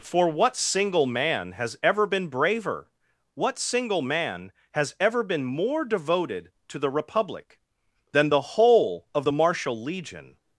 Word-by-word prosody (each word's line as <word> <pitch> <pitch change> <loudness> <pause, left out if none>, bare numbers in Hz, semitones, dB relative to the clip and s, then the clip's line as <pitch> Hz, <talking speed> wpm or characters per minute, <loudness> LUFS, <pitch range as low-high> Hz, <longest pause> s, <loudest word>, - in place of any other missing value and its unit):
For 175 0 +2
what 210 +11 +2
single 195 -4 +2
man 120 - -1
has 120 +2 -6
ever 210 +1 +4
been 195 -3 -2
braver, 170 - -1 0.5
what - - -2
single 240 -8 0
man 125 - -3 0.2
has 150 -2 -2
ever 235 +2 +2
been 165 - -3
more 235 - -2
devoted 175 -5 -2 0.2
to 155 - -10
the 145 - 0
republic 150 +10 -4 0.5
than 150 +1 +4
the 145 -1 +4
whole 220 - +4
of 145 0 -1
the 145 - +2
Martial 155 -6 +1
legion? 145 - -10
165 Hz, 145 wpm, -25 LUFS, 140-205 Hz, 0.5 s, ever